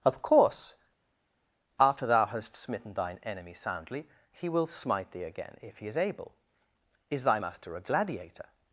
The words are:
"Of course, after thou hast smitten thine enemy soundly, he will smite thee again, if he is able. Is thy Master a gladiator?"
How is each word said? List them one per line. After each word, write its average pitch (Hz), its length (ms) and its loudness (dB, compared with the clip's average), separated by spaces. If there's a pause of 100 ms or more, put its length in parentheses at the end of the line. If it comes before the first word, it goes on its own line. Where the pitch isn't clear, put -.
"Of - 200 2
course, - 520 4 (1040)
after 135 280 4
thou 113 200 6
hast - 300 -8
smitten 107 380 -8
thine 90 280 -4
enemy 90 300 -10
soundly, 95 560 -8 (240)
he - 160 -8
will 165 180 0
smite 98 460 -4
thee 90 100 -8
again, - 400 -10
if 104 160 -16
he 107 80 -10
is 110 100 -6
able. - 380 -4 (760)
Is 135 140 -4
thy 113 160 4
Master 104 400 -8
a 90 60 -10
gladiator?" 123 640 -4 (240)